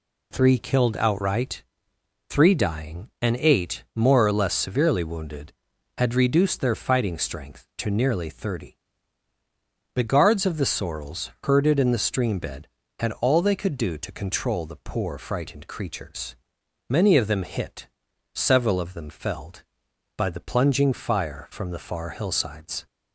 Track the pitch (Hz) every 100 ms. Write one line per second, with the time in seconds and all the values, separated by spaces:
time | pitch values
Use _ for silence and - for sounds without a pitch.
0 | _ _ _ - 131 127 - 135 123 107
1 | 113 98 98 104 131 - _ _ _ _
2 | _ _ _ - 170 170 92 80 78 87
3 | 104 _ 120 123 156 117 87 - _ 113
4 | 117 135 107 104 95 - - 104 160 98
5 | 82 82 78 73 73 _ _ _ _ -
6 | 123 120 127 147 190 - 131 110 - 127
7 | 104 80 - 78 71 - _ - 104 101
8 | 131 101 82 - 107 87 - _ _ _
9 | _ _ _ _ _ _ _ _ _ -
10 | 113 135 185 214 190 156 139 - 92 78
11 | 73 87 - _ - 139 147 143 127 117
12 | - - 120 98 73 67 - _ _ -
13 | 113 - 127 160 190 202 196 135 104 78
14 | - - 98 - 131 98 80 76 - 120
15 | 92 73 - 95 80 73 73 - 95 -
16 | - - - - _ _ _ _ _ 131
17 | 208 151 104 101 87 - 95 - - _
18 | _ _ _ - - 131 120 92 90 90
19 | 76 - 110 78 76 - _ _ _ _
20 | _ - 95 85 - 120 143 131 143 127
21 | - 104 80 71 - - 92 85 - 85
22 | 82 - 101 - 76 76 80 - - _
23 | _